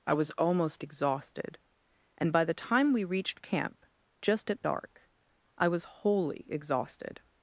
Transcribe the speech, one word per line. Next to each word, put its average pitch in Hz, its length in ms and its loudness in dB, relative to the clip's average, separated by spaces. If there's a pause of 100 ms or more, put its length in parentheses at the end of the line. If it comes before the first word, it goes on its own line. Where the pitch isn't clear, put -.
I - 80 2
was 151 180 0
almost 170 520 0
exhausted, - 720 -4 (600)
and 165 160 0
by 165 120 4
the 165 80 -2
time 269 400 2
we 226 100 2
reached 185 380 -4
camp, - 440 -4 (360)
just - 280 0
at 202 140 -4
dark, - 480 -6 (480)
I 175 120 4
was 170 160 0
wholly 196 640 0
exhausted. 147 720 -4 (220)